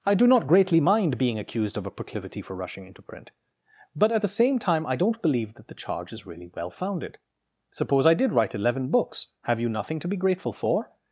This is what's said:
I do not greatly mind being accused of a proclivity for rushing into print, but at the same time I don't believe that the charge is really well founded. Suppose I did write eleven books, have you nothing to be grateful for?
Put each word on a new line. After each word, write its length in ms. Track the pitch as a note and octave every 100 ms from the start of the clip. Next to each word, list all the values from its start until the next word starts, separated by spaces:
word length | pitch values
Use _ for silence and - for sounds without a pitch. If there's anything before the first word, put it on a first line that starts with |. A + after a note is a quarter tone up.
I 100 | -
do 100 | G3
not 220 | A#3+ B3+ C#3
greatly 340 | F#3 F#3+ D#3+
mind 380 | D3 A3 F3+ A#2
being 200 | B2+ G#2+
accused 380 | G2+ A2+ G#2+ G#2
of 100 | F#2+
a 40 |
proclivity 500 | - - G#2+ F#2 G#2+
for 160 | - F#2
rushing 300 | F2+ - F#2+
into 160 | F#2
print, 300 | - - - _ _ _ _ _ _
but 180 | C#3+ G#3+
at 120 | A3
the 60 | G3
same 320 | - B3 C4
time 260 | - D#3+
I 100 | D#3
don't 260 | C3 G3 A3+
believe 340 | D#3+ B2+ A2
that 120 | A2 -
the 60 |
charge 400 | - - E2+ F2+
is 120 | G#2+
really 260 | F#2 E2+ F2
well 140 | E2+ F2
founded. 480 | - F#3+ F#3 F2+ - _ _ _ _ _
Suppose 340 | - A#2+ C#3
I 80 | D#3
did 200 | E3+ B3
write 200 | C3 A2
eleven 360 | G#2 A2 B2 C3
books, 380 | A#3 - - - _
have 160 | - A2+
you 100 | A#2
nothing 300 | A2 - D#3
to 80 | F3+
be 80 |
grateful 380 | F#3+ F#3+ F3+ A#2+
for? 380 | - A2 E3+ - _ _